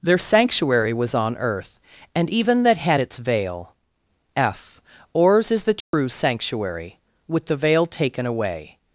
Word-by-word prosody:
Their 175 +1 +5
sanctuary 165 - +3
was 120 0 -3
on 115 +1 -1
earth, 110 -7 -5 0.4
and 170 0 +1
even 235 +4 +2
that 235 -2 +5
had 160 -5 +2
its 125 - -4
veil; 100 -8 -4 0.6
f - - -2 0.3
ours 205 +7 +5
is 225 -3 0
the 215 - +2
true 150 -10 -3
sanctuary, 100 -8 -4 0.3
with 165 0 -2
the 155 - -1
veil 155 +3 +3
taken 135 -7 -3
away. 100 -10 -5
135 Hz, 150 wpm, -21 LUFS, 115-180 Hz, 0.6 s, Their